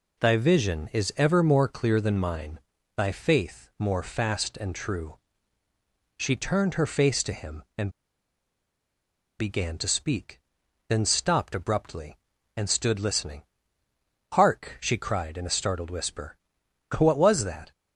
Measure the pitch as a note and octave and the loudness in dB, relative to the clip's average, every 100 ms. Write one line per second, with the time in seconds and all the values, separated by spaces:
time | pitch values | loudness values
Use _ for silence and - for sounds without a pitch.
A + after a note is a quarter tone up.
0 | _ _ A#2 A2+ C3 F3 G2+ D#2+ - A2+ | _ _ 2 4 4 4 2 -2 -2 -2
1 | G2+ - D3+ F3 D#3+ C#3 C3+ - A#2+ A2 | -2 0 4 4 6 4 4 0 2 2
2 | G#2+ G2+ F2+ E2 D#2 D#2+ _ _ _ - | 2 0 0 -4 -8 -12 _ _ _ -4
3 | G2 - - D3+ F2 - - _ G#2 F#2 | -2 -2 2 2 2 -12 -20 _ -2 0
4 | - - A2 G#2 - - G2+ F2+ - F#2 | -4 -4 -2 -2 -4 -6 -8 -6 -6 -6
5 | D#2+ - _ _ _ _ _ _ _ _ | -6 -14 _ _ _ _ _ _ _ _
6 | _ _ - B2+ - G3 G3 D#3 D3+ - | _ _ -2 -2 0 2 2 0 -2 2
7 | C#3 - - - D#2+ D#2 - - G2+ - | 2 2 -4 -6 -10 -12 -12 -6 -6 -6
8 | _ _ _ _ _ _ _ _ _ _ | _ _ _ _ _ _ _ _ _ _
9 | _ _ _ _ G#2 G#2 E2+ D#2+ - - | _ _ _ _ -4 -2 -4 -4 -4 -2
10 | - A#2+ - - _ _ _ _ _ A2 | -2 -4 -6 -20 _ _ _ _ _ 0
11 | G#2+ - - E3+ - G2 F2+ G#2+ - F2 | 2 0 2 0 0 -6 -2 -2 -4 -14
12 | D2 - _ _ _ - G2+ - A#2+ G2+ | -14 -18 _ _ _ -6 -2 0 0 0
13 | G#2 - D#2+ D#2 _ _ _ _ _ _ | -2 -2 -6 -14 _ _ _ _ _ _
14 | _ _ _ - G3 - - - - A#2 | _ _ _ 4 4 4 -10 -10 -4 -4
15 | - G2 D#2+ E2+ F2 - G2+ F2 E2+ F2+ | -2 -4 -4 -8 -4 -4 -2 -4 -6 -6
16 | - - D#2 - _ _ _ _ _ - | -6 -8 -14 -16 _ _ _ _ _ 2
17 | D#3+ C#3 F#3+ G3 F#2+ D#2+ - _ _ | 4 6 4 4 -2 -8 -16 _ _